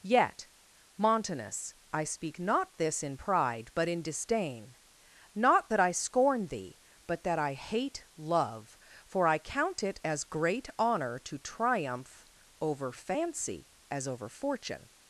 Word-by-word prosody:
Yet, 245 +6 +4 0.5
Montanus, 200 - +1 0.2
I 155 - +1
speak 155 +1 -5
not 230 - +1
this 160 -1 +1
in 140 -2 -6
pride, 125 - +1
but 165 0 +2
in 170 0 -1
disdain; 155 - -2 0.6
not 255 - +6
that 215 -3 +4
I 180 -1 +6
scorn 255 +1 +3
thee, 95 -10 -10 0.3
but 170 -1 -3
that 170 -3 +1
I 145 -2 0
hate 230 - -4
love; 155 -9 -1 0.3
for 185 -3 +2
I 155 -1 +6
count 290 - -1
it 195 -1 -3
as 155 -2 0
great 170 - 0
honor 215 - +2
to 150 +1 -9
triumph 140 - -2 0.3
over 140 -5 -2
fancy 315 - -3 0.2
as 140 -1 -3
over 125 -6 -6
fortune. 280 - -5
170 Hz, 140 wpm, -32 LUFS, 140-220 Hz, 0.6 s, not